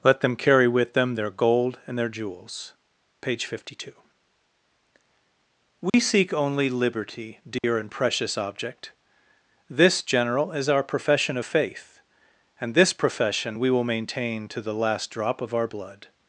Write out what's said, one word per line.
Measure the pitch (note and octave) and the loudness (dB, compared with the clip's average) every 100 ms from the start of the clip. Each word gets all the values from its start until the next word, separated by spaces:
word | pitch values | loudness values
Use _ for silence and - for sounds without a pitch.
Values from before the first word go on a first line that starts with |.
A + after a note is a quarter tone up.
Let | C3 C3 | 4 4
them | B2+ | 0
carry | A#2+ - C3+ B2 | 0 4 6 6
with | B2 A#2+ | 4 2
them | C3+ B2+ | 0 0
their | A#2 G#2 | -2 -6
gold | F#2+ A#2 A#2+ B2 B2 | 0 2 4 0 -6
and | - B2 | -10 -4
their | A#2 | -4
jewels; | A2 G#2 F2+ G#2+ - - _ _ _ _ _ | -6 -10 -10 -14 -16 -16 _ _ _ _ _
Page | C3+ A#2 | -6 -6
fifty | - A2+ - | -6 -10 -12
two | - - - _ _ _ _ _ _ _ _ _ _ _ _ _ _ _ _ _ _ | -16 -16 -18 _ _ _ _ _ _ _ _ _ _ _ _ _ _ _ _ _ _
we | F3 A#3+ | 2 2
seek | - G#3 F#3 | 4 2 4
only | D#3 C#3+ C#3+ C#3 | 2 0 2 0
liberty, | B2 B2 A#2 G2+ - A2+ G#2+ - | 2 0 0 -8 -10 -14 -16 -10
dear | A#2 A#2+ A#2 | -2 0 0
and | G#2+ | -4
precious | - B2 - A2+ - | -2 0 0 -4 -4
object! | G2+ G2+ A#2 - - _ _ _ _ _ _ _ _ | -6 -6 -10 -10 -20 _ _ _ _ _ _ _ _
This, | B2+ F3 - | 4 6 4
general, | - B2+ A#2+ B2 F3 | 0 2 2 0 -2
is | D#3 C3+ | -2 2
our | C#3 | 2
profession | C#3 B2+ - D3 - B2+ | 2 -2 2 2 2 -4
of | |
faith; | A#2 D#3+ G#2+ - - _ _ _ _ _ _ _ | 0 0 0 -6 -20 _ _ _ _ _ _ _
and | A#2 | 0
this | A#2+ F#3 | 4 4
profession | - C#3 - A2 - A#2+ A2+ | 2 -2 0 0 0 -6 -2
we | B2+ | 0
will | B2+ | 2
maintain | A#2+ A2+ A2 - A#2+ A2 G#2+ | 0 -4 -6 -6 -6 -6 -8
to | A#2+ | -8
the | G#2+ | -6
last | G#2+ A2 G#2 - | -2 0 -2 -4
drop | A2+ G#2+ B2+ | -4 -4 -4
of | A2+ | -4
our | A#2 | -2
blood. | A#2 G#2 F#2+ G2+ - _ | -2 -6 -12 -18 -20 _